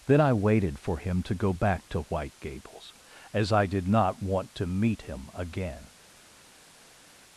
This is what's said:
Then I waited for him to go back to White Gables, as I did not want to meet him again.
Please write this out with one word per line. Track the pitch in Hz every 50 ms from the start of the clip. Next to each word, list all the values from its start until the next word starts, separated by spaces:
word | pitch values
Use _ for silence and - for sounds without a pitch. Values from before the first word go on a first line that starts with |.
| -
Then | - 135 147
I | 151 139 123
waited | 104 95 107 107 110 98 85 69 69
for | - - 87
him | 80 - 92 87 90 -
to | - -
go | 85 110 98
back | 92 82 113 101 92 90 - -
to | - 85
White | 73 - 85 78 73 67 - -
Gables, | - 78 69 67 - - - - - - - - - - - - - -
as | - 101 110 92
I | 110 104 101
did | 92 101 98 87
not | 92 104 113 101 92 92 -
want | 101 95 95 92 87 - -
to | - 101
meet | 87 92 95 107 117 107 -
him | - - 76 67 65 - -
again. | - 92 85 - 98 92 87 - - - - - - - - - - - - - - - - - - - - - - - - - - - - - - - - -